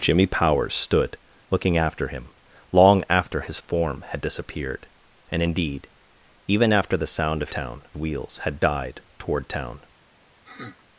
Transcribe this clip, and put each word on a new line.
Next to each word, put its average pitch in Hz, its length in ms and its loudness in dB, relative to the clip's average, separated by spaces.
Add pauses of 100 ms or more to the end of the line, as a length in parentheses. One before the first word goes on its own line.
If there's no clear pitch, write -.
Jimmy 85 240 4
Powers 73 480 0
stood - 420 0 (360)
looking 90 260 0
after 80 300 -2
him 65 240 -12 (400)
long 95 380 8
after 87 320 0
his - 180 -10
form 80 520 -4
had 73 100 -8
disappeared, - 680 -6 (420)
and 85 140 0
indeed 82 460 -2 (580)
even 107 240 4
after 98 260 2
the 80 100 -2
sound 78 360 -2
of - 80 -6
town 64 460 -8
wheels 76 440 -6
had 73 200 -6
died 69 420 -2 (180)
toward 71 280 -4
town. 65 380 -8 (1120)